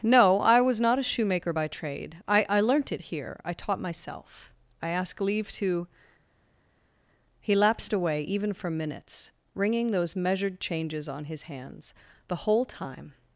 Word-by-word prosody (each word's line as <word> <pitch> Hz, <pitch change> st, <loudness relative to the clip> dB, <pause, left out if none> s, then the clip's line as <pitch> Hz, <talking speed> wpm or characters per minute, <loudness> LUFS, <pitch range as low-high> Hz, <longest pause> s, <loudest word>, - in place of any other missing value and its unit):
No, 220 Hz, -5 st, +7 dB
I 235 Hz, +2 st, +8 dB
was 250 Hz, -2 st, +2 dB
not 235 Hz, +2 st, +4 dB
a -, -, 0 dB
shoemaker 185 Hz, -9 st, 0 dB
by 160 Hz, -1 st, -1 dB
trade. 155 Hz, +1 st, -8 dB
I 205 Hz, 0 st, +5 dB
I 205 Hz, 0 st, +4 dB
learnt 265 Hz, +6 st, +2 dB
it -, -, -4 dB
here. 155 Hz, -4 st, -8 dB
I 175 Hz, -, -4 dB
taught 195 Hz, +3 st, -3 dB
myself. 175 Hz, -2 st, -9 dB, 0.3 s
I 165 Hz, -, -3 dB
ask 180 Hz, +1 st, -3 dB
leave 205 Hz, +1 st, -1 dB
to" 175 Hz, -3 st, -1 dB, 1.5 s
He 205 Hz, -, +1 dB
lapsed 210 Hz, +2 st, +3 dB
away, 165 Hz, -6 st, +1 dB
even 205 Hz, +3 st, -2 dB
for 180 Hz, -1 st, -6 dB
minutes, 155 Hz, -2 st, -6 dB, 0.2 s
ringing 230 Hz, +3 st, +1 dB
those 175 Hz, -1 st, 0 dB
measured 185 Hz, +1 st, -1 dB
changes 160 Hz, -3 st, -4 dB
on 145 Hz, +1 st, -7 dB
his 155 Hz, -1 st, -7 dB
hands 135 Hz, -5 st, -12 dB, 0.3 s
the 180 Hz, -, -4 dB
whole 220 Hz, +4 st, +4 dB
time. -, -, -11 dB
185 Hz, 160 wpm, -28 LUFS, 165-210 Hz, 1.5 s, I